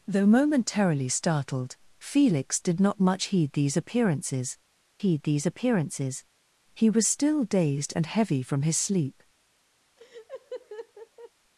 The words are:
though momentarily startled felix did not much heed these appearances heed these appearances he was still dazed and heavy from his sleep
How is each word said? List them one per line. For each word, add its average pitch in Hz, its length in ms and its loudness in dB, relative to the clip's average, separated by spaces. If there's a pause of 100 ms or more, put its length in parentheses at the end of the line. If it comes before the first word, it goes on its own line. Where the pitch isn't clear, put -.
though 196 180 2
momentarily 208 840 2
startled 135 680 -2 (220)
felix 220 600 2
did 175 200 0
not 202 200 2
much 185 260 2
heed 165 280 0
these 143 240 0
appearances 156 800 -2 (400)
heed 165 260 0
these 147 240 0
appearances 156 760 -4 (500)
he 220 160 2
was 220 180 2
still 294 360 0
dazed 147 520 -2
and 160 100 0
heavy 165 360 -2
from 139 200 -4
his 160 160 0
sleep 170 460 -4 (2250)